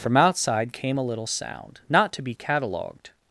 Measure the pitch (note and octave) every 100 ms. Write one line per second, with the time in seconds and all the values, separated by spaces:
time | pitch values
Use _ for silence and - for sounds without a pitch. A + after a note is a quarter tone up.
0 | A#2+ B2+ F3 F3+ - A2 A#2+ - C3 C3+
1 | B2 A2+ A2+ - - - - - - E3+
2 | G#3 - B2+ A#2 - D3 A#2+ F2 F2 G1+
3 | - _ _